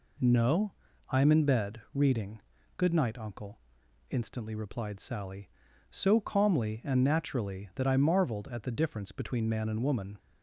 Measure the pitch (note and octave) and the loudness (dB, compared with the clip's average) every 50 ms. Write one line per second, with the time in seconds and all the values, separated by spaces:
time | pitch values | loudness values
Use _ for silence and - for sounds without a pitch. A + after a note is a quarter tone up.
0 | _ _ _ - C3+ B2 A#2+ A#2+ A#2 B2 D3+ F#3+ G#3+ G3+ _ _ _ _ _ _ | _ _ _ 0 4 4 6 6 4 4 2 2 0 -2 _ _ _ _ _ _
1 | _ - - C3 C#3 D3 D#3 D#3+ D3+ C#3+ C3+ A#2 G2+ G2+ G#2 G#2+ - _ - C#3 | _ -2 0 4 4 6 6 6 4 4 2 2 0 -4 -8 -12 -18 _ -2 0
2 | C#3+ C#3 B2 A2+ G2+ G2 A2 A2+ _ _ _ _ _ _ _ - F3+ F3+ E3 E3+ | 2 2 2 0 -2 -6 -10 -14 _ _ _ _ _ _ _ -2 0 2 2 2
3 | C3 A2+ A2 B2 A2 G#2+ - - G#2+ G2+ G2+ _ _ _ _ _ _ _ _ _ | 0 0 -2 -6 -10 -10 -8 -10 -12 -12 -12 _ _ _ _ _ _ _ _ _
4 | _ _ - B2 A2+ - - B2 G#2+ A2 A2 G#2+ G#2+ G2+ - A#2+ A2 G#2 G#2 G2 | _ _ -4 -4 -4 -4 -6 -8 -6 -6 -6 -6 -6 -6 -6 -6 -6 -6 -8 -10
5 | - - A#2+ G#2+ G2+ F#2+ F#2+ G2+ G2+ _ _ _ _ _ _ _ _ _ - - | -8 -8 -6 -6 -6 -8 -10 -12 -14 _ _ _ _ _ _ _ _ _ -14 -2
6 | - F#3+ G#3 A3+ - - - G3+ G#3 G#3 F#3 C3+ A2 G#2+ G#2+ A2+ - C#3+ C3+ B2+ | 2 2 2 2 2 0 0 2 4 4 4 2 0 -2 -4 -4 -4 0 2 4
7 | B2+ C#3 D3+ E3 - - - B2+ G#2 G2 F#2+ F#2 G2+ F#2+ _ - B2+ C3+ C3 C3+ | 4 4 2 0 -2 -2 -4 -4 -4 -2 -6 -8 -10 -10 _ -2 0 2 2 4
8 | C#3 D#3 F3 G3 F#3 B2+ A2+ G#2 G#2 - B2 A#2+ - B2+ A#2 A2+ D#3 D3+ - G#2+ | 2 4 2 2 0 0 -2 -6 -6 -6 -8 -6 -4 -4 -2 -2 -2 -2 -2 -8
9 | G2+ - - - B2 - - A#2+ A2+ A2 A2+ A2 A2 A2 A2 A2 A#2+ C#3+ C#3 G#2+ | -8 -8 -8 -8 -6 -4 -2 0 0 0 0 0 0 -2 -2 -2 0 0 0 -2
10 | F#2+ G2 G#2 - _ _ _ _ | -4 -8 -12 -16 _ _ _ _